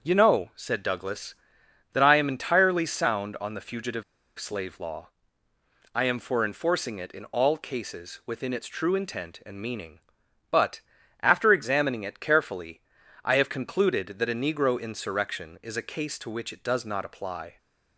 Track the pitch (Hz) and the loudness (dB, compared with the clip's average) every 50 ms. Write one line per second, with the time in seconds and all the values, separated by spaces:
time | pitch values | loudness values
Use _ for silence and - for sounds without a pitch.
0 | _ 156 180 196 214 220 147 104 87 - _ - - - 120 104 92 104 92 90 | _ 2 6 8 8 8 6 4 2 -4 _ -14 -4 -4 -4 0 0 -2 -2 0
1 | 90 95 104 - - - - _ _ _ _ _ _ _ _ _ _ _ _ 135 | -2 -6 -6 -6 -10 -14 -16 _ _ _ _ _ _ _ _ _ _ _ _ 6
2 | 139 143 147 151 147 139 131 123 - - 175 185 190 185 180 175 165 151 - - | 6 8 8 6 4 0 -2 -4 0 4 6 6 6 6 4 0 -2 -2 -2 0
3 | 175 131 110 101 101 104 104 - 104 104 107 101 - - 123 117 110 123 110 - | 0 0 0 0 -2 -4 -6 -6 -8 -6 -6 -8 -10 -8 -10 -6 -6 -4 -6 -6
4 | - _ _ _ _ _ _ - - - 104 98 95 92 - - 90 82 78 78 | -8 _ _ _ _ _ _ -14 -10 -6 -6 -4 -6 -6 -8 -8 -8 -8 -8 -8
5 | 80 _ _ _ _ _ _ _ _ _ _ _ _ _ _ _ _ _ _ 113 | -12 _ _ _ _ _ _ _ _ _ _ _ _ _ _ _ _ _ _ -2
6 | 127 127 123 120 - - 127 117 110 104 101 - - 165 175 165 - 123 107 98 | 0 0 -2 -2 -2 -2 0 2 2 0 -2 -2 0 0 0 0 -2 -6 -6 -8
7 | 90 - - 98 104 - - 117 127 143 160 151 - - 135 120 101 - - 90 | -10 -10 -10 -14 -12 -6 0 2 4 4 2 0 -4 -6 -6 -6 -6 -6 -12 -12
8 | 85 92 - - _ - 117 - 135 127 127 117 - - - - 160 170 190 196 | -12 -14 -16 -14 _ -8 -6 -4 -4 -4 -4 -4 -6 -10 -6 -2 0 0 0 0
9 | 196 185 - 104 87 82 85 - - - 101 98 104 120 123 107 85 80 78 - | -2 -6 -6 -8 -8 -8 -12 -18 -16 -14 -10 -8 -6 -6 -6 -6 -8 -12 -16 -20
10 | _ _ _ _ _ _ _ _ _ _ - 160 113 - - - _ _ _ _ | _ _ _ _ _ _ _ _ _ _ 4 4 4 4 -2 -14 _ _ _ _
11 | _ _ _ _ - 123 180 - - 220 202 160 120 117 135 147 147 139 123 110 | _ _ _ _ 4 4 4 6 6 4 4 4 4 0 0 2 2 0 -2 -4
12 | 101 101 - - - - 151 156 - - 104 90 85 82 82 _ _ _ _ _ | -8 -10 -10 -10 0 2 2 2 2 0 -10 -10 -10 -12 -14 _ _ _ _ _
13 | _ - - - _ - 131 135 139 - - 135 123 - - 185 202 190 135 104 | _ -20 -20 -8 _ 2 2 2 2 0 -2 -6 -6 -4 0 2 2 2 2 0
14 | 92 98 101 98 117 117 117 117 131 151 160 147 143 131 123 98 110 113 107 - | -4 -4 -4 -4 -2 -2 0 -2 -2 -2 0 0 0 0 0 0 -4 -8 -8 -6
15 | - 107 95 101 101 - - - 85 78 82 - - 113 107 117 113 - - 160 | -6 -2 0 0 -2 -2 -4 -10 -10 -12 -14 -14 -12 -6 -6 -6 -8 -6 -8 -6
16 | 151 147 - - - 120 107 117 113 - - _ _ 120 127 123 113 110 104 98 | -6 -6 -8 -10 -8 -8 -6 -6 -8 -8 -12 _ _ -2 -2 -2 -2 -4 -4 -4
17 | 92 - - - 98 92 90 85 80 85 - _ _ _ _ _ _ _ _ | -4 -6 -10 -8 -8 -6 -6 -6 -8 -12 -16 _ _ _ _ _ _ _ _